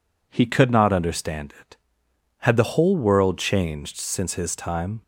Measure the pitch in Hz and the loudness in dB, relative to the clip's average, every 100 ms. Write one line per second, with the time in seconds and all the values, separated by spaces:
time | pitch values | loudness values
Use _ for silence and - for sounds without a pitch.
0 | _ _ _ - 117 - 131 120 104 95 | _ _ _ -2 0 4 4 4 4 2
1 | 85 80 - 76 73 - _ - _ _ | 0 -4 -6 -8 -10 -16 _ -20 _ _
2 | _ _ _ _ 131 117 110 - 175 190 | _ _ _ _ 0 2 2 2 2 2
3 | 107 98 95 87 - 101 85 76 71 - | 4 4 4 0 -2 0 -2 -6 -12 -12
4 | - - 90 - 85 - - 85 90 110 | -8 -6 -4 -4 -6 -6 -6 -4 -4 -8